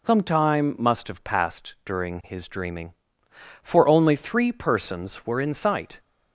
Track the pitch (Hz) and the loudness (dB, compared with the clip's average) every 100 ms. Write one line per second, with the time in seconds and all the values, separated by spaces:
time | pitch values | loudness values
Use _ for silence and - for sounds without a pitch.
0 | - 226 180 160 151 147 147 - 120 117 | 2 0 2 2 2 2 0 0 0 0
1 | - 95 - 101 82 - - - - 92 | -4 -12 -2 0 0 -4 -18 -18 -8 -4
2 | 90 87 - 95 87 98 90 85 82 _ | -4 -8 -10 -14 -10 -8 -8 -8 -12 _
3 | _ _ _ - - - - 175 143 160 | _ _ _ -20 -20 -20 2 4 6 6
4 | 160 143 - 233 240 233 160 110 - 87 | 6 2 0 0 0 -2 -2 -2 -2 -8
5 | 95 - - 120 143 143 208 160 80 - | -8 -10 -6 -2 -2 -2 -2 -2 -8 -20
6 | _ _ _ | _ _ _